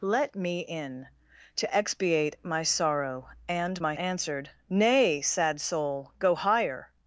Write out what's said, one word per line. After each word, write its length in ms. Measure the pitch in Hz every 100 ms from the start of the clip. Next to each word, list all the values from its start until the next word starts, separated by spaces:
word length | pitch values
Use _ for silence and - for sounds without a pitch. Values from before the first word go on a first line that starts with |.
Let 320 | 190 233 302
me 260 | 202 180 175
in 480 | - 165 143 127 131 _ _ - - -
To 180 | -
expiate 600 | 208 208 - 185 160 151 -
my 220 | 180 160
sorrow 680 | 160 - 160 147 139 131 131 - -
and 320 | 175 175 180
my 160 | 156 151
answered, 520 | 180 185 - 139 143 - _
"Nay, 500 | 190 220 262 220 147
sad 400 | - - 160 147
soul, 540 | - 165 147 139 135 _
go 160 | 185
higher! 600 | 170 196 226 185 131 - _